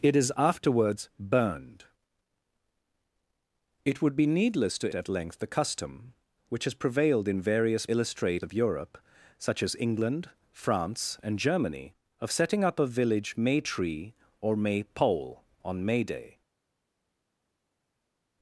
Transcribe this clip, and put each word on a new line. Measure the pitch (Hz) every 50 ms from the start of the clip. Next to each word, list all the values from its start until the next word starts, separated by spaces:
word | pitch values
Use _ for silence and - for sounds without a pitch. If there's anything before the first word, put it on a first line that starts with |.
It | - 143 139
is | 143 127 127 -
afterwards | - 143 160 - - - 151 123 117 110 104 101 - - - _ -
burned. | 101 98 120 127 117 101 85 69 65 62 57 - - _ _ _ _ _ _ _ _ _ _ _ _ _ _ _ _ _ _ _ _ _ _ _ _ _ _ _ _ _ _ _ _ _ _ _ _ _ _ _ _
It | 139 131 -
would | 160 147 135
be | 143 151
needless | 147 160 175 214 240 208 160 110 90 - -
to | - 110
at | - 90 92 -
length | 95 90 82 82 - _
the | 110
custom, | - - 156 147 - - - - 69 67 67 113 127 - _ _ _ _ _ _ _
which | 120 113 -
has | 143 -
prevailed | _ - 135 120 139 151 156 143 110 98 101
in | 98 95
various | 90 107 107 113 113 113 113 107 -
illustrate | - 113 117 117 - - - 117 92 87 87
of | - 90 95
Europe, | 110 120 110 85 69 - - - - _ _ _ - - - _
such | _ - - 113 -
as | 107 92 -
England, | - 120 117 113 107 110 113 135 165 180 - _ _ _ _ _
France, | - - 131 110 92 82 90 120 - - - - -
and | - 107 107
Germany, | 98 120 143 180 185 127 85 73 67 67 - _ _ _ _ _ _
of | 117 110
setting | - - 170 - - 208 196
up | 180 - -
a | 147
village | 127 117 123 123 117 110 107 98 - -
May | - 113 123 139 151
tree | 147 - - - 92 85 78 76 87 110 _ _ _ _ _ _
or | - 107 110
May | 107 107 104 101 101 104
pole | _ _ - 151 117 92 78 65 64 60 - _ _ _ _ -
on | 90 92 92 92
May | 107 117 120 110
Day. | - 76 64 57 - _ _ _ _ _ _ _ _ _ _ _ _ _ _ _ _ _ _ _ _ _ _ _ _ _ _ _ _ _ _ _ _ _ _ _ _ _ _ _ _ _ _